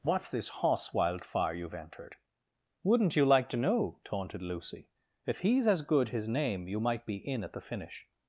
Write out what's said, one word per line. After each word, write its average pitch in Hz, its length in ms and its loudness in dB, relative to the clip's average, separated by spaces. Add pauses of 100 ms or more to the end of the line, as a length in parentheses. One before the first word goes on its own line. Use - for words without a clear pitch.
"What's - 280 0
this 117 180 -2
hoss - 460 0
Wildfire 90 600 0
you've 87 200 -6
entered?" - 420 -12 (680)
"Wouldn't 214 320 4
you 143 100 6
like 135 240 6
to 123 80 -2
know?" 131 460 0
taunted 95 380 -4
Lucy. - 460 -6 (380)
"If - 140 -2
he's 240 280 2
as 180 140 2
good 139 280 2
his 110 180 -2
name 113 400 -2
you 104 120 -2
might 117 260 -2
be 101 100 -2
in 120 280 -4
at 85 100 -8
the 104 60 -6
finish.... - 480 -10 (200)